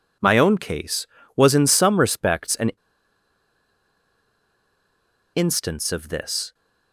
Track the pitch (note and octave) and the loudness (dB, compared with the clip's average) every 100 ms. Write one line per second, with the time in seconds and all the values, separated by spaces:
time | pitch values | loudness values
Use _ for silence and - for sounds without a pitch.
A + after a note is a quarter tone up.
0 | _ _ G2 A2 E3 G#3+ - D#2 D#2+ - | _ _ 2 4 4 2 -4 -10 -8 -10
1 | - _ _ - C3+ C#3+ C#3+ - F#3 G3+ | -10 _ _ 2 4 4 2 4 2 2
2 | B2 - F#2+ E2 - - A2+ - _ _ | 0 0 -2 -2 -4 -4 -4 -6 _ _
3 | _ _ _ _ _ _ _ _ _ _ | _ _ _ _ _ _ _ _ _ _
4 | _ _ _ _ _ _ _ _ _ _ | _ _ _ _ _ _ _ _ _ _
5 | _ _ _ - F3 - - D#2 - E2+ | _ _ _ -2 -2 -2 -6 -6 -6 -6
6 | D#2 D#2 - - - _ _ _ _ | -6 -10 -6 -8 -8 _ _ _ _